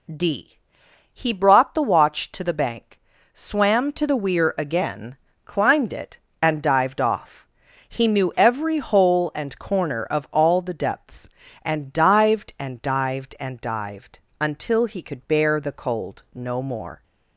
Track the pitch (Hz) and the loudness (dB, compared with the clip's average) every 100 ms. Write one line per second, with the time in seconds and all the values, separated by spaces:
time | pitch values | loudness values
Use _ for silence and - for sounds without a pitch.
0 | - 151 175 123 - _ _ _ _ _ | -16 -2 -2 -2 -10 _ _ _ _ _
1 | _ - 247 196 196 202 - - 269 170 | _ -8 -6 2 6 8 6 -2 2 4
2 | 151 - - - 175 151 127 117 _ - | 4 0 -10 -6 -6 -2 -2 -4 _ -20
3 | _ _ _ - - 208 202 220 285 - | _ _ _ -10 -4 2 2 2 0 -2
4 | 294 269 196 175 160 - 147 165 151 98 | 0 0 0 2 0 0 -2 -2 -2 -6
5 | 110 135 _ _ - - 220 302 214 - | -14 -16 _ _ -8 0 2 2 0 -6
6 | - - _ _ 160 156 147 135 131 - | -12 -16 _ _ 0 2 0 2 0 -2
7 | 127 101 - - _ _ _ - _ - | -2 -2 -8 -20 _ _ _ -20 _ -2
8 | 226 208 185 - 214 254 320 320 - 202 | 0 2 0 4 4 4 -4 -4 2 4
9 | 185 180 175 - 143 - - 196 165 117 | 4 2 -2 -6 -8 -10 -4 -2 -2 -4
10 | - 147 - 156 160 180 180 160 131 - | -4 -4 -2 2 2 2 -2 -4 -4 -4
11 | _ - - _ - - - 156 139 160 | _ -14 -14 _ -20 -12 -6 -6 -4 2
12 | 165 208 214 214 - - 139 120 135 135 | 4 6 4 0 -4 -12 -10 -6 -4 -2
13 | 131 135 131 - 135 123 120 110 101 101 | -2 -4 -8 -10 -10 -8 -6 -6 -6 -12
14 | - - _ _ 151 147 - 226 233 190 | -18 -20 _ _ -4 -4 -2 0 0 -4
15 | - 135 _ 151 151 151 143 - 131 113 | -12 -14 _ 0 2 0 -4 -6 -4 -4
16 | 95 - _ - 123 123 135 117 90 73 | -6 -12 _ -12 -6 -6 -4 -8 -8 -14
17 | _ _ _ | _ _ _